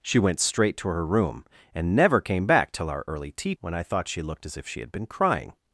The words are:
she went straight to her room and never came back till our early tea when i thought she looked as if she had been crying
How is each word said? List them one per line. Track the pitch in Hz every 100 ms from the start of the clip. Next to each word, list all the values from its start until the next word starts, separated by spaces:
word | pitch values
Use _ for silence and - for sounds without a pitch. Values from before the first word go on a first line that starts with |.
she | - 123
went | 98 85
straight | - - 107 -
to | 98
her | 85
room | 80 107 85 57 - - _
and | 82 85
never | 107 175 120
came | - 92 98
back | 160 -
till | - 82
our | 71 -
early | 78 73
tea | - 196 190
when | 87
i | 85
thought | - 98 87
she | -
looked | 78 76 -
as | 73
if | -
she | -
had | 58
been | - 110
crying | - 190 107 151 - _